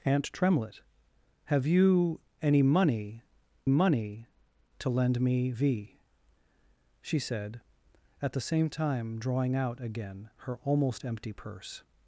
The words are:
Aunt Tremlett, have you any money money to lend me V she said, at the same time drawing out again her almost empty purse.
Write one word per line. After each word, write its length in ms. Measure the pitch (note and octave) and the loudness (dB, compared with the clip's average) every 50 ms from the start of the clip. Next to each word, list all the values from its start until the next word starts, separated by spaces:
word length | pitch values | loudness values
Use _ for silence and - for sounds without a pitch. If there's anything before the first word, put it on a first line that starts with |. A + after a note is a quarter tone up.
| _ | _
Aunt 260 | C3+ C3+ C#3+ C#3 - - | 2 0 0 0 -4 -2
Tremlett, 480 | - F3+ F#3+ F#3+ C3+ A2 G#2+ - - _ _ _ _ _ _ _ _ _ _ _ _ _ | 0 2 2 2 2 0 -4 -12 -20 _ _ _ _ _ _ _ _ _ _ _ _ _
have 200 | - D3+ C#3 B2+ | 0 0 0 2
you 540 | D3+ E3+ F3+ F#3+ F#3+ F#3 F3+ F3 E3+ D#3+ - _ _ _ _ | 4 4 6 6 6 6 4 4 2 -2 -6 _ _ _ _
any 220 | - D3 D3 C#3+ C3+ | 2 4 4 6 6
money 600 | C3+ D3 F3+ G3 D#3+ A#2 G#2+ G#2 G#2 A2+ A#2 _ _ _ _ _ _ _ _ _ | 6 4 4 4 2 0 -2 -4 -10 -12 -16 _ _ _ _ _ _ _ _ _
money 600 | C3+ C3+ D3 F#3 G3 D3 A#2 G#2+ G#2 G#2 A2 A#2 _ _ _ _ _ _ _ _ _ _ _ | 2 2 4 4 4 2 2 -2 -6 -10 -12 -16 _ _ _ _ _ _ _ _ _ _ _
to 100 | - B2+ | -4 0
lend 320 | B2 B2+ B2+ B2 B2 A#2+ | 0 2 2 2 2 2
me 300 | B2+ B2+ B2+ B2+ B2 B2+ | 2 0 0 0 -2 -2
V 440 | B2 A2 C#3+ C#3+ B2 G#2+ G2+ - - _ _ _ _ _ _ _ _ _ _ _ _ _ _ _ _ _ _ _ _ _ _ | -2 0 0 0 0 -2 -6 -12 -20 _ _ _ _ _ _ _ _ _ _ _ _ _ _ _ _ _ _ _ _ _ _
she 160 | - - D3 | -4 -2 -2
said, 400 | - - A#2+ G#2+ G#2 G#2+ A2+ A#2+ _ _ _ _ _ _ _ _ _ _ _ _ | -2 -4 -6 -6 -6 -8 -12 -14 _ _ _ _ _ _ _ _ _ _ _ _
at 100 | - C3+ | -6 -4
the 100 | - C3 | -4 -4
same 280 | - - E3 D#3+ D#3+ D3+ | -4 -2 0 0 0 0
time 500 | - - D#3+ D3 C3+ A#2+ A2+ A2+ A2+ A2 | -2 -4 -2 -2 -2 -2 -4 -6 -6 -6
drawing 360 | A2+ C3 B2+ C3 B2+ B2+ B2+ | -4 -2 0 0 0 0 0
out 280 | C3+ C3+ B2 A#2+ A#2+ B2 | 0 -2 -2 -4 -6 -8
again 460 | A2+ G#2+ A#2 G#2 G2 F#2+ F#2+ G#2 A2+ _ | -8 -6 -6 -8 -8 -10 -12 -16 -18 _
her 200 | _ - - B2 - _ | _ -10 -10 -10 -6 _
almost 400 | C#3 C#3+ D3 C#3+ C3 A#2 - - | 0 2 2 2 0 -2 -4 -6
empty 300 | C3 A#2 A2 - A2 G#2 | -6 -6 -6 -8 -12 -12
purse. 500 | - - A2 G2 F#2+ - - - - _ _ _ _ _ | -10 -12 -14 -14 -14 -16 -16 -16 -16 _ _ _ _ _